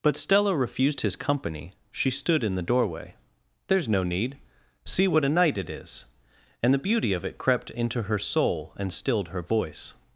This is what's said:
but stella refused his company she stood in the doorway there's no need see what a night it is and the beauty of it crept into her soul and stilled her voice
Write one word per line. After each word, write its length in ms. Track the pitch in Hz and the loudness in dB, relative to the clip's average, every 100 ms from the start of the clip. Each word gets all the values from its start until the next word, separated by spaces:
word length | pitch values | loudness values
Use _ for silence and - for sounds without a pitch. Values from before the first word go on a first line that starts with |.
but 160 | 151 147 | 0 0
stella 380 | - 196 208 | 2 2 2
refused 460 | 165 120 - 135 143 | 0 -2 0 0 0
his 140 | 104 | -4
company 580 | - - 143 - 78 82 _ _ | -2 -2 -2 -2 -8 -10 _ _
she 180 | - 135 | -4 -2
stood 340 | - - 160 | 0 0 0
in 120 | 110 | 0
the 80 | 92 | -2
doorway 520 | 87 123 107 82 - - _ _ _ _ - | 0 0 0 -4 -10 -18 _ _ _ _ 0
there's 220 | 190 127 | 0 4
no 140 | 98 | 2
need 340 | 90 87 120 139 - _ _ _ | 2 0 -2 -6 -20 _ _ _
see 240 | - - 190 | -4 2 4
what 180 | 160 | 4
a 40 | 139 | 2
night 300 | 165 175 104 | 2 2 0
it 100 | 87 | -4
is 360 | 73 - - - _ _ _ _ _ | -8 -8 -10 -10 _ _ _ _ _
and 100 | 123 | 2
the 120 | 135 | 2
beauty 280 | 185 226 123 | 2 0 2
of 100 | 90 | 0
it 140 | 90 - | -2 -2
crept 320 | - 123 - | 0 0 -2
into 320 | 123 117 120 | -4 -2 -2
her 160 | 101 107 | -2 -2
soul 560 | - 160 127 85 76 - | 0 0 2 0 -6 -4
and 140 | 98 | 0
stilled 360 | - - 113 85 | 0 2 0 0
her 160 | 90 | -6
voice 500 | 85 113 82 - - - _ | 0 0 0 -6 -14 -16 _